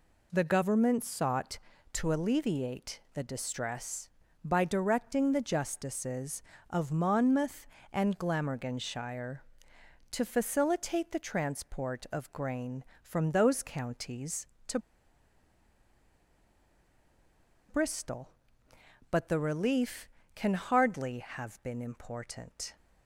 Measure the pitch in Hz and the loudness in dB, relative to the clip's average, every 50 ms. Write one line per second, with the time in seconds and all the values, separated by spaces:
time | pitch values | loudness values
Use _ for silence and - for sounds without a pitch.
0 | _ _ _ _ _ _ - 180 175 156 190 190 185 190 214 220 226 240 247 226 | _ _ _ _ _ _ 0 0 2 4 4 4 4 4 4 6 6 6 4 2
1 | - - - - 160 135 127 131 - - - - - - - - _ - - - | 0 -4 -2 0 2 2 2 2 0 -4 -12 -14 -14 -20 -20 -20 _ -8 -4 0
2 | - 160 156 156 170 208 247 302 302 233 165 139 131 123 127 - _ - - - | 2 2 2 2 2 2 2 2 2 2 0 0 0 -2 -4 -8 _ -14 -14 -14
3 | _ _ _ 147 135 131 131 123 - - - - 120 117 120 123 - - - - | _ _ _ -8 -6 -4 -6 -6 -6 -6 -4 -4 -4 -4 -4 -6 -8 -8 -8 -10
4 | - - _ - - _ _ _ - 151 180 180 185 170 202 190 185 202 220 240 | -10 -14 _ -20 -20 _ _ _ -2 2 4 4 4 4 2 2 4 4 2 2
5 | - - - 269 277 277 269 285 240 - 180 151 135 - - - - 135 - - | 0 0 2 2 4 4 4 2 2 2 0 0 0 -2 -6 -8 -8 -8 -6 -6
6 | - 127 127 127 131 147 - - - - - - - - - 175 156 131 151 160 | -6 -4 -4 -4 -6 -6 -8 -10 -12 -16 -20 -20 -12 -2 0 0 0 2 0 2
7 | 175 185 202 226 240 254 262 277 294 277 - - - - - - - - - 196 | 4 4 4 6 6 6 6 4 2 0 -4 -14 -20 -20 -20 -20 -20 -6 0 2
8 | 196 202 190 - 175 175 165 156 147 143 135 120 127 127 127 127 - - - 123 | 2 2 2 0 0 0 0 2 0 0 -2 -2 -4 -4 -4 -4 -6 -6 -6 -6
9 | 120 123 123 123 123 123 131 131 - - - - - - - - - - - - | -6 -6 -6 -6 -6 -6 -8 -10 -14 -20 -20 -20 -20 -20 -20 -20 -20 -20 -20 -20
10 | - - - - 240 - - 240 226 - - 285 285 311 349 349 - - - 339 | -16 -10 -2 -2 -2 0 2 0 0 2 2 2 4 4 2 0 0 -2 0 -2
11 | 330 - - 320 - - - 185 151 143 143 - - _ - - 135 127 127 123 | 0 0 -4 -6 -6 -2 -2 0 0 0 -2 -4 -8 _ -6 -4 -4 -4 -4 -6
12 | - - - 151 131 - - - 143 131 127 127 123 123 127 131 - - - - | -6 -6 -6 -6 -6 -8 -8 -4 -4 -4 -2 -4 -4 -6 -6 -8 -10 -12 -20 -20
13 | _ - - 170 160 156 147 190 214 254 269 - - - - 127 123 120 120 _ | _ -4 0 2 2 4 4 6 6 6 4 2 -6 -8 -6 -6 -6 -6 -6 _
14 | - - 123 120 135 160 - - - _ _ _ - - - 247 - _ _ _ | -10 -10 -8 -8 -8 -8 -8 -8 -10 _ _ _ -14 -6 -6 -6 -6 _ _ _
15 | _ _ _ _ _ _ _ _ _ _ _ _ _ _ _ _ _ _ _ _ | _ _ _ _ _ _ _ _ _ _ _ _ _ _ _ _ _ _ _ _
16 | _ _ _ _ _ _ _ _ _ _ _ _ _ _ _ _ _ _ _ _ | _ _ _ _ _ _ _ _ _ _ _ _ _ _ _ _ _ _ _ _
17 | _ _ _ _ _ _ _ _ _ _ _ _ _ _ - 294 320 - - - | _ _ _ _ _ _ _ _ _ _ _ _ _ _ 0 0 0 0 -2 -8
18 | - - 123 123 135 - _ _ _ _ _ _ _ _ - - - - - _ | -8 -8 -8 -10 -10 -16 _ _ _ _ _ _ _ _ -20 -20 -20 -20 -20 _
19 | - _ - 165 - - 170 160 151 151 151 156 185 247 277 262 247 - - - | -6 _ 0 0 2 2 0 0 2 0 0 0 2 2 2 2 0 0 -4 -14
20 | - - - - _ _ _ - - 208 196 180 - - 247 254 262 247 180 151 | -14 -18 -20 -20 _ _ _ -2 0 0 0 0 0 2 4 4 4 4 2 -2
21 | 135 127 123 123 - - - - 123 113 - - _ 123 120 120 120 120 117 _ | -4 -4 -6 -8 -10 -10 -10 -8 -8 -10 -10 -10 _ -8 -6 -6 -6 -8 -10 _
22 | - - 120 120 117 - - 131 117 117 _ - - - - _ _ _ _ _ | -12 -10 -10 -10 -8 -10 -12 -12 -14 -14 _ -12 -12 -12 -12 _ _ _ _ _
23 | _ | _